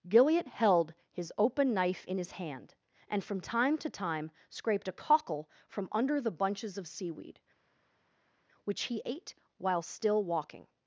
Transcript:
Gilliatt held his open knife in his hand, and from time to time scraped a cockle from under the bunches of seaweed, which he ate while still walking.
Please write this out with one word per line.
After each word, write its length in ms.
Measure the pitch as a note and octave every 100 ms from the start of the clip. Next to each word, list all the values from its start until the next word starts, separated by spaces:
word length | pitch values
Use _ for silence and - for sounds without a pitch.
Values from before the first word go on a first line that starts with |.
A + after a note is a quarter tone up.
| F3
Gilliatt 380 | G#3+ C#4 E4 B3+
held 460 | - A3+ F3 D#3+ - _
his 200 | - E3 -
open 360 | A#3 - C#4
knife 320 | G3+ F3+ F3+
in 120 | - F#3
his 140 | F3
hand, 420 | - E3+ C3 G2 _ _ _ _
and 160 | G#3
from 160 | - G3
time 380 | - A#3 C4 D4+
to 120 | C#4+
time 420 | - F#3 D#3 D#3 _ _
scraped 380 | - - G3+ -
a 60 |
cockle 540 | - - D4+ - D3+ D#3+ - _
from 220 | - F3+
under 280 | A3 C4 D4
the 120 | A#3
bunches 460 | E3 G3 G3 G#3+ F#3
of 100 | F3
seaweed, 520 | - F3 D#3 - - _ _ _ _ _ _ _ _ _ _ _ _
which 200 | - G3
he 200 | - A#3 -
ate 300 | C#4+ - - _ _
while 260 | F#3 F3+
still 400 | E3+ - G#3+ G#3+
walking. 440 | F#3 E3 D3 - - _